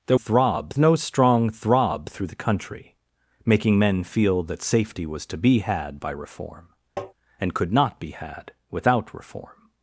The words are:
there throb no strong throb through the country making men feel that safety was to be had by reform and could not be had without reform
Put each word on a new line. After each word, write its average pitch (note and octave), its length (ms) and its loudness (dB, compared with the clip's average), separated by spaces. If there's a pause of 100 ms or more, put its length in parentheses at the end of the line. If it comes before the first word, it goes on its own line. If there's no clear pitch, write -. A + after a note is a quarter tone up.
there B2+ 100 4
throb G#2+ 640 0
no D#3+ 180 6
strong A#2+ 540 2
throb G#2+ 600 0
through F#2+ 180 -6
the - 80 -12
country - 600 -6 (500)
making G#2+ 320 4
men G2 260 2
feel F#2+ 400 0
that E2+ 180 -8
safety G#2+ 440 -2
was D2+ 220 -8
to - 100 -10
be A#2 220 4
had D2+ 400 -6
by D2+ 120 -8
reform - 560 -14 (720)
and F2+ 160 -4
could F2+ 180 -2
not B2+ 260 0
be D#2 120 -10
had - 420 -14 (180)
without A#2 420 0
reform - 580 -18 (120)